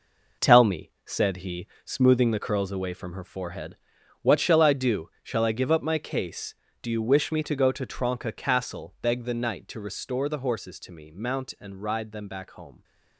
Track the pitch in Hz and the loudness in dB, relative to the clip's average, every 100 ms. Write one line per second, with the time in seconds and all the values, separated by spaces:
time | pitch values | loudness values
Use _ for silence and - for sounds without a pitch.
0 | _ _ _ _ - 123 113 87 - _ | _ _ _ _ 8 10 8 2 -8 _
1 | - - 101 90 90 87 90 _ - - | -12 0 0 0 -6 -8 -10 _ -16 4
2 | 127 123 120 110 - 101 95 95 92 90 | 6 6 4 2 0 -2 0 -2 -4 -6
3 | 92 92 92 95 87 92 76 - _ _ | -8 -10 -10 -8 -8 -6 -10 -12 _ _
4 | _ _ 120 147 - 160 156 143 127 98 | _ _ 2 4 4 6 6 4 2 0
5 | 78 _ - 117 113 113 131 160 147 160 | -4 _ -6 0 0 0 0 0 0 -4
6 | - 131 90 - - - _ _ 120 113 | -4 -4 -4 -8 -14 -16 _ _ -4 -2
7 | 110 143 - 156 156 135 131 127 123 - | 2 2 2 -4 -2 0 0 0 -8 -2
8 | 123 123 120 - - 127 - 90 82 _ | -2 -2 -6 -4 0 0 0 -10 -12 _
9 | 120 123 120 120 120 92 - 113 101 - | -2 -2 -4 -4 -4 -6 -10 -10 -8 -10
10 | - 127 143 143 127 113 - 82 - 82 | -6 -4 -2 -2 -2 -4 -6 -16 -16 -16
11 | 78 82 120 135 131 - 101 95 107 110 | -14 -8 -4 -4 -6 -12 -14 -8 -4 -4
12 | 113 107 101 98 95 - 80 - _ _ | -4 -10 -10 -10 -12 -16 -18 -18 _ _
13 | _ | _